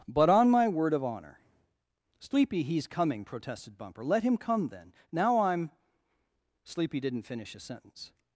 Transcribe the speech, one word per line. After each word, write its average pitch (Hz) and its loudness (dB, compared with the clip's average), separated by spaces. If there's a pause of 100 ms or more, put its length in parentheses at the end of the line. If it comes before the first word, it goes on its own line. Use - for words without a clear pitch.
"But 147 4
on 226 8
my 240 4
word 160 0
of 139 0
honor, 101 -8 (800)
Sleepy, 269 0
he's 147 -2
coming," 135 -2
protested 110 -12
Bumper. 110 -12
"Let 196 0
him 247 2
come 220 -2
then! 92 -14 (180)
Now 220 0
I'm" 175 0 (920)
Sleepy 160 -4
didn't 123 -4
finish 113 -12
his 107 -18
sentence. - -16 (220)